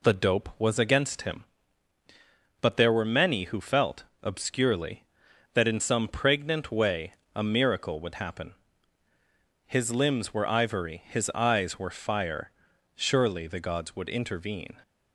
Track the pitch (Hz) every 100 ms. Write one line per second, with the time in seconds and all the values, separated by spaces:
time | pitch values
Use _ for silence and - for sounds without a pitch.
0 | - 98 98 95 - - 110 110 110 135
1 | 143 - - 85 - _ _ _ _ _
2 | _ - _ _ _ _ 120 - 117 113
3 | 110 123 180 113 87 104 - 135 101 -
4 | - _ 104 95 - - 131 92 82 -
5 | _ _ _ _ _ 120 113 110 - 120
6 | 110 - 139 143 147 156 - 110 104 85
7 | 80 _ _ 104 107 110 131 95 - 78
8 | 82 - 90 - 80 - _ _ _ _
9 | _ _ _ _ _ _ _ 131 117 117
10 | 143 131 101 107 - 113 117 104 82 80
11 | - 120 - - 120 110 90 - 92 -
12 | - 104 90 76 76 _ _ _ _ -
13 | - 135 120 90 82 90 87 85 80 -
14 | 90 120 120 87 101 101 - - _ _
15 | _